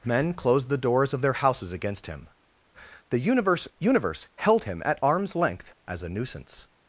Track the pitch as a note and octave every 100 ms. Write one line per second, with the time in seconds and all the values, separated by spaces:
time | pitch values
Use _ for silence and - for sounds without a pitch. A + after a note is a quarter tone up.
0 | A#2+ A#2+ D#3+ F3 B2+ C3+ B2+ C#3 B2 B2+
1 | C3+ C3 C#3 B2 C#3 - F2+ F2+ G2+ G2+
2 | - D2 A#1 _ _ _ _ - - -
3 | _ B2 D3+ B3+ F#3+ F3 - _ F#3+ C4
4 | F#2+ D#2 - - G3+ A3+ G#2+ E2+ A#2 D3+
5 | C3+ E3+ G3+ E3+ D#3+ F2+ - - - F2+
6 | E2 F#2+ B2+ D#2+ - - - _